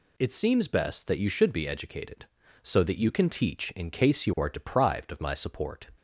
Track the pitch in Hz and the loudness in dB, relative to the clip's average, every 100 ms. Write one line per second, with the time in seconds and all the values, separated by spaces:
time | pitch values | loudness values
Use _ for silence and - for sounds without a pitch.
0 | _ _ 127 - 220 247 170 92 76 - | _ _ 0 2 4 2 2 0 0 -6
1 | - 82 101 - 175 85 73 71 - 73 | -2 0 0 2 2 2 -4 -6 -8 -10
2 | 80 - - _ _ _ - 101 87 87 | -12 -14 -20 _ _ _ 2 2 4 2
3 | 113 - 175 - 92 - - - 85 - | 2 4 0 2 -2 -2 -8 -6 -8 2
4 | 127 147 - 87 73 - - 127 123 - | 2 2 0 0 -2 -6 -4 2 2 0
5 | - 80 73 69 - - 71 - - - | -8 -8 -6 -4 -6 -6 -8 -8 -18 -20